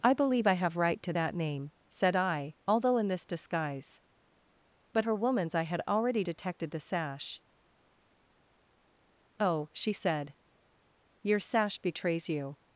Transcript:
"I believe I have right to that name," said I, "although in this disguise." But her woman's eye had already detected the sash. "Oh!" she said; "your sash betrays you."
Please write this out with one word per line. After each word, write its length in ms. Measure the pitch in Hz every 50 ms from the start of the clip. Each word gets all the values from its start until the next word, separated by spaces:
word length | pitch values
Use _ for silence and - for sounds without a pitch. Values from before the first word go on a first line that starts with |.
| -
"I 100 | 247 269
believe 320 | 262 285 269 254 247 208
I 60 | 208 185
have 240 | 180 180 170 165
right 240 | 175 170 170 - - -
to 100 | 180
that 240 | 160 175 160 156 -
name," 380 | 170 160 151 147 139 139 147 _ _ _ _
said 260 | - - 196 185 180
I, 400 | 185 185 185 165 147 139 151 - _ _ -
"although 280 | 214 233 220 254 247
in 120 | 233 214 196
this 160 | 185 180 -
disguise." 760 | - 175 160 - - - 165 156 147 139 135 139 - - - _ _ _ _ _ _ _ _ _ _ _ _ _ _ _ _ _ _ _
But 120 | 226
her 120 | 220 226 220
woman's 400 | 202 214 254 262 226 170 165 -
eye 80 | 165
had 180 | 165 156 175 165 - -
already 340 | 202 214 226 247 233 220
detected 520 | 180 175 165 - - 190 170 _ 165 147
the 80 | - 156
sash. 640 | - - 196 170 160 143 139 143 - - - - _ _ _ _ _ _ _ _ _ _ _ _ _ _ _ _ _ _ _ _ _ _ _ _ _ _ _ _ _ _ _ _ _ _ _ _ _ _ _ -
"Oh!" 300 | 214 185 170 156 151 -
she 220 | _ - - 220 202
said; 420 | - - 185 160 147 147 151 - _ _ _ _ _ _ _ _ _ _ _ _ _ _ _ _ _ -
"your 160 | 202 208 208
sash 400 | - - - 226 214 208 - -
betrays 500 | - 180 160 - - 175 165 165 - -
you." 280 | 160 147 139 139 147 _ _ _ _